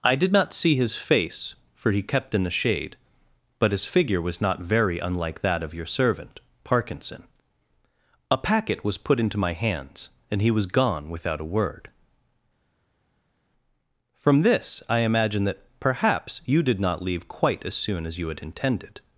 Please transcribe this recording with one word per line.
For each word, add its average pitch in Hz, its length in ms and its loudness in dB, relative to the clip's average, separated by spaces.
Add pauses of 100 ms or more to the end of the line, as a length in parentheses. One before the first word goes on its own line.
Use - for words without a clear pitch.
I 127 120 4
did 180 160 0
not 196 220 2
see 160 220 2
his 127 200 0
face - 600 -2 (200)
for - 160 0
he 98 120 0
kept - 320 -4
in 95 80 2
the 90 80 -2
shade, 78 440 -2 (600)
but 107 140 2
his 98 140 0
figure 113 360 0
was 85 200 -4
not 95 200 -2
very 92 380 0
unlike 87 420 -4
that 87 220 0
of 78 100 -8
your 82 120 -8
servant - 540 -2 (240)
Parkinson. - 600 -4 (1040)
A 131 80 4
packet 208 460 -2
was 101 160 -2
put 135 200 2
into 107 180 0
my 90 160 0
hands 82 560 -6 (220)
and 101 120 0
he 117 80 6
was 107 160 2
gone 92 420 0
without 82 320 -4
a 78 100 -6
word. 98 380 -2 (2250)
From 143 240 6
this - 460 2
I 117 100 2
imagine 110 460 2
that 98 180 -2 (160)
perhaps 131 680 0
you 156 180 4
did 117 180 2
not 87 220 0
leave 90 260 -4
quite - 360 -2
as 90 120 -4
soon 87 280 -2
as 80 140 -6
you 82 100 -4
had 78 120 -8
intended. 95 600 -4 (160)